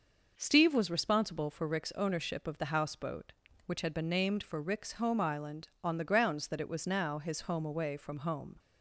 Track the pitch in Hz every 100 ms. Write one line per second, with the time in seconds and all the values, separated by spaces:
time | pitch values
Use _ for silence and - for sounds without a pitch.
0 | _ _ _ _ - 294 330 277 175 170
1 | - 214 202 160 147 - 156 160 - -
2 | 202 175 - - - 143 147 156 151 -
3 | 127 - - _ _ - - 175 165 156
4 | 160 180 190 208 - 156 151 214 - -
5 | 233 233 165 147 147 151 - _ 175 165
6 | 160 208 226 147 - 151 151 160 180 196
7 | 165 147 156 151 - 170 156 151 151 143
8 | - 147 160 147 139 - _ _